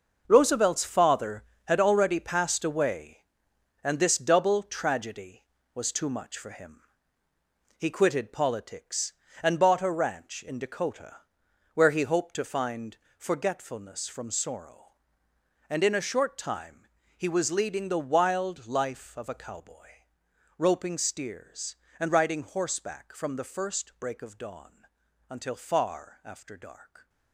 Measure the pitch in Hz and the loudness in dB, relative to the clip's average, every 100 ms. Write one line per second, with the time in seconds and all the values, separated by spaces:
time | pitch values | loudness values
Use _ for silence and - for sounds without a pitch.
0 | _ _ - 233 285 262 196 165 - - | _ _ 8 8 8 4 4 2 0 4
1 | 165 131 110 107 - _ - 170 196 202 | 6 4 0 -8 -14 _ 0 4 6 6
2 | 196 175 - 175 175 - 165 151 139 87 | 4 0 -2 -2 0 0 -2 0 0 0
3 | - - _ _ _ _ _ _ 139 147 | -10 -20 _ _ _ _ _ _ -4 0
4 | 170 - 131 175 190 202 202 - 160 131 | 2 2 6 6 6 0 -2 -4 -2 -2
5 | 113 101 95 101 _ _ _ 123 117 - | -4 -12 -16 -18 _ _ _ -8 -6 -4
6 | 151 120 - - 107 - 87 76 _ _ | -4 -4 -8 -14 -14 -16 -18 -20 _ _
7 | _ _ _ _ _ _ _ _ 160 - | _ _ _ _ _ _ _ _ -6 2
8 | 190 143 110 - 143 113 - 87 _ - | 2 2 -4 0 0 0 -8 -18 _ -6
9 | - _ _ - 165 165 185 180 185 165 | -6 _ _ -2 0 4 4 4 0 0
10 | 143 87 _ - - 127 127 - 170 - | -2 -2 _ -16 -12 -10 -10 -4 -6 -6
11 | - - _ _ _ _ _ - 160 151 | -20 -20 _ _ _ _ _ 4 4 4
12 | 127 170 170 - 131 143 127 117 113 - | 0 0 -2 -8 -4 -2 -4 -6 -10 -14
13 | _ _ - 156 196 180 - 113 98 92 | _ _ -4 -2 -2 -4 -10 -12 -10 -10
14 | - - 120 - - 113 80 - - _ | -10 -10 -6 -4 -4 -8 -12 -20 -20 _
15 | _ _ _ _ _ _ _ 156 196 208 | _ _ _ _ _ _ _ 2 2 2
16 | 180 254 269 - - 95 82 73 _ _ | 0 0 -2 -4 -8 -8 -10 -20 _ _
17 | _ _ 180 170 151 180 214 196 190 175 | _ _ 0 0 2 0 0 -2 -2 -4
18 | 135 160 180 185 185 170 113 135 135 123 | 2 2 4 0 -4 -8 -2 0 0 -4
19 | - - 117 120 - 90 82 - - - | -14 -12 -10 -10 -12 -14 -16 -20 -20 -20
20 | _ _ _ _ _ - 170 175 180 170 | _ _ _ _ _ 0 2 2 -2 -4
21 | - - 131 87 87 - - - _ _ | -4 -4 -10 -10 -16 -12 -12 -12 _ _
22 | 165 165 160 156 127 190 175 - - - | 2 4 2 -2 -6 -6 -4 -6 -8 -16
23 | - - 151 135 131 - 196 - - _ | -18 -8 -6 -6 -8 -8 -6 -6 -8 _
24 | 127 113 117 107 113 87 69 _ _ _ | -8 -8 -12 -12 -14 -14 -20 _ _ _
25 | _ _ _ 127 131 117 - 165 110 78 | _ _ _ -10 -8 -10 0 0 0 -6
26 | - - 113 95 - 98 92 - - - | -16 -20 -18 -18 -18 -18 -18 -20 -20 -20
27 | _ _ _ | _ _ _